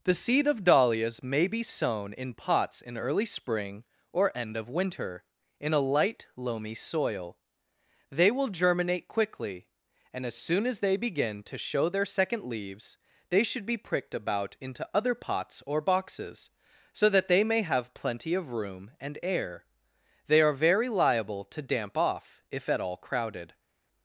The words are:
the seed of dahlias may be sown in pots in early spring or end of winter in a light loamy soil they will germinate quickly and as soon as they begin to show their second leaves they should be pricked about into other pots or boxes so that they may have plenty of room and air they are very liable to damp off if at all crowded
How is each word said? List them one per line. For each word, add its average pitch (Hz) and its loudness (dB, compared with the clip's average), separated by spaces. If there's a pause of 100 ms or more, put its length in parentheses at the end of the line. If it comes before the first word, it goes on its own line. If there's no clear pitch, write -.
the 180 4
seed 262 2
of 240 0
dahlias 120 6
may 139 0
be 220 -4
sown 107 -2
in 127 -8
pots - -2
in 120 -10
early 147 -2
spring 107 -4 (280)
or 190 0
end 110 -6
of 110 -6
winter 123 -4 (360)
in 156 -2
a 143 2
light 151 0 (100)
loamy 113 -6
soil 110 -4 (720)
they 170 4
will 269 0
germinate 180 0
quickly 113 -4 (420)
and 127 -6
as 120 -4
soon 190 2
as 240 -2
they 190 2
begin 139 -2
to - -10
show 147 0
their 196 -2
second 196 -2
leaves 104 -8 (320)
they 196 4
should 226 -4
be 233 -2
pricked - -4
about 104 -4
into 131 -8
other 226 2
pots - -4
or 151 0
boxes 180 -2 (420)
so 208 4
that 190 4
they 190 6
may 220 0
have 135 0
plenty 135 -4
of 160 -4
room 101 -6
and 147 -8
air 113 -4 (640)
they 151 6
are 151 6
very 175 2
liable 117 2
to - -10
damp 120 -2
off 139 -2 (100)
if 131 -6
at 127 0
all 92 -4
crowded 101 -6 (500)